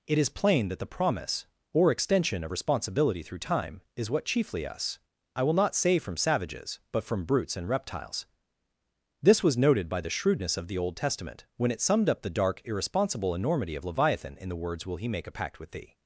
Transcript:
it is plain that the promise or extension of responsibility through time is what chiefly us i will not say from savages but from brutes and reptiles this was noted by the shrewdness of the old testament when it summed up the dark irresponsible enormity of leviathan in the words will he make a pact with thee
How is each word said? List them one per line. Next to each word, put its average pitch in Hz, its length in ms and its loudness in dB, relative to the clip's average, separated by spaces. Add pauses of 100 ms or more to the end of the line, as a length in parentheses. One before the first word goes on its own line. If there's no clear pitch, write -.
it 151 100 2
is 151 120 2
plain 151 400 2
that 92 100 -4
the - 80 -6
promise - 580 -2 (280)
or 165 180 6
extension 127 520 0
of 80 100 -4
responsibility 104 720 0
through 87 180 -10
time 87 420 -4 (140)
is 110 140 -4
what 151 160 -2
chiefly 95 400 -2
us - 340 -8 (360)
i 131 80 0
will 151 100 2
not 185 220 2
say 180 240 2
from 87 180 -4
savages 107 640 -2 (120)
but 110 120 0
from 98 220 -2
brutes 117 320 0
and 90 100 -6
reptiles - 580 -6 (960)
this 196 220 8
was 143 140 4
noted 120 320 4
by 92 100 -2
the 87 100 -6
shrewdness 147 460 0
of 87 140 -6
the 95 80 -2
old 90 180 -2
testament 92 500 -6 (120)
when 120 140 2
it - 100 -6
summed 214 260 2
up 139 140 0
the - 80 -4
dark 92 340 0
irresponsible 107 720 0
enormity 98 400 0
of 71 100 -6
leviathan 87 540 0
in 95 120 -8
the 87 60 -4
words 85 300 -4
will 90 120 -4
he 101 100 -6
make 98 180 -4
a - 60 -12
pact - 280 -8
with 80 120 -14
thee - 240 -14 (100)